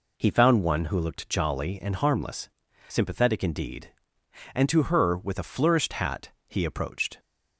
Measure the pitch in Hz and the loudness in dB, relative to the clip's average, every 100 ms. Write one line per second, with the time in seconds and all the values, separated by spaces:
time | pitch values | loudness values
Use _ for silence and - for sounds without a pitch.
0 | _ _ 107 - 123 117 85 78 80 92 | _ _ 0 6 6 6 2 0 0 -2
1 | 82 - - - 78 69 76 98 101 95 | -2 -6 -6 -2 -2 -2 -4 -4 -6 -2
2 | 143 117 69 - - _ _ _ - - | 0 0 -2 -10 -16 _ _ _ -6 -2
3 | 101 - 120 110 90 78 65 60 - _ | -2 2 2 2 -2 -2 -6 -8 -16 _
4 | _ _ _ - - - 135 160 135 170 | _ _ _ -20 -10 0 2 4 2 2
5 | 90 90 95 95 - - 156 165 - - | 2 2 -2 -6 -6 0 2 2 0 -4
6 | 82 67 - _ _ - 82 - 78 - | -4 -4 -12 _ _ -2 -2 -2 -8 -6
7 | - - _ _ _ | -8 -8 _ _ _